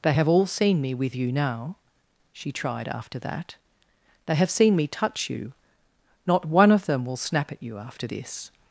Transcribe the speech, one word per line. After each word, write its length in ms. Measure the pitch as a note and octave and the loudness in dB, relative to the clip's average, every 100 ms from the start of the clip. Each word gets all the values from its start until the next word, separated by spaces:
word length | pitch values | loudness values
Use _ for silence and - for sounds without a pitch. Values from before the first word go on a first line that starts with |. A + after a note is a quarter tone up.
"They 100 | E3 | 2
have 160 | C#3+ D#3 | 2 4
all 180 | F3 F#3+ | 4 2
seen 340 | - G3+ F3 | 0 2 2
me 140 | C3+ | -2
with 200 | B2+ C3 | -4 -4
you 180 | B2+ B2 | -2 -2
now," 440 | C3+ C#3+ A#2 C3 G3 _ _ _ _ _ | 0 -2 -4 -10 -12 _ _ _ _ _
she 200 | - D3 | -12 -10
tried 360 | - C#3 A#2 A2+ | -6 -6 -6 -8
after 300 | - - B2 | -8 -10 -10
that. 360 | - - F3 - _ _ _ _ _ _ - | -8 -8 -12 -18 _ _ _ _ _ _ -2
"They 80 | D3+ | 0
have 140 | F#3 | 2
seen 260 | - A3 F#3 | 4 4 4
me 120 | D3+ | 0
touch 400 | - - - - | -2 -4 -4 -8
you. 260 | A#2+ B2 - _ _ _ _ _ _ - | -8 -10 -16 _ _ _ _ _ _ 0
Not 200 | F3 D#3 | 0 4
one 260 | E3+ G#3 | 6 8
of 140 | G#3 - | 6 2
them 180 | C3+ | -2
will 120 | B2 B2+ | -2 -6
snap 360 | - D#3 C#3+ | -2 -2 -2
at 120 | - | -10
you 160 | A#2 G#2+ | -12 -12
after 280 | A#2 - | -14 -10
this." 460 | A#2 G#2 - - - _ _ | -8 -8 -10 -14 -14 _ _